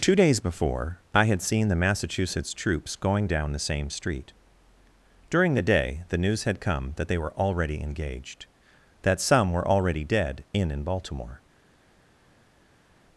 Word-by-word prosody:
Two 185 - +6
days 160 - +6
before, 85 - -3
I 105 +1 +7
had 105 -6 +1
seen 110 0 +2
the 100 - +2
Massachusetts 95 0 -1
troops - - -2
going 100 +2 0
down 75 -4 -1
the 75 - -5
same 75 -3 -3
street. - - -6 1.0
During 175 0 +4
the 125 - +3
day 80 -5 +2
the 90 - -1
news 105 +5 0
had 105 -5 -1
come 70 -4 -3
that - - -5
they 90 - +1
were 80 0 -5
already 85 -5 -1
engaged, 70 -3 -9 0.6
that - - +2
some 90 - +5
were 90 +1 -1
already 90 -6 +2
dead 70 -1 -1
in 95 -6 0
in 70 +1 -6
Baltimore. 85 -8 -7
90 Hz, 155 wpm, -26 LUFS, 75-100 Hz, 1.0 s, I